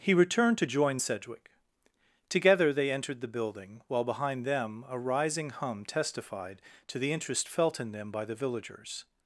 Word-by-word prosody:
He 195 Hz, -, +5 dB
returned 225 Hz, +7 st, +6 dB
to -, -, +3 dB
join 140 Hz, 0 st, +2 dB
Sedgwick. -, -, -4 dB, 0.8 s
Together 185 Hz, -4 st, +7 dB
they 140 Hz, -1 st, +1 dB
entered 135 Hz, -1 st, -4 dB
the 130 Hz, -, -5 dB
building, 110 Hz, -2 st, -7 dB
while 120 Hz, -2 st, 0 dB
behind 125 Hz, +1 st, -3 dB
them 120 Hz, -4 st, -2 dB
a 130 Hz, -1 st, -6 dB
rising 150 Hz, +5 st, 0 dB
hum 115 Hz, -5 st, -7 dB
testified 120 Hz, -, -5 dB, 0.3 s
to -, -, -5 dB
the 135 Hz, +3 st, 0 dB
interest 155 Hz, -5 st, -1 dB
felt 165 Hz, -2 st, +1 dB
in 115 Hz, -4 st, -7 dB
them 105 Hz, 0 st, -9 dB
by 110 Hz, 0 st, -4 dB
the 115 Hz, +1 st, -7 dB
villagers. 120 Hz, -3 st, -6 dB
130 Hz, 170 wpm, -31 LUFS, 115-150 Hz, 0.8 s, Together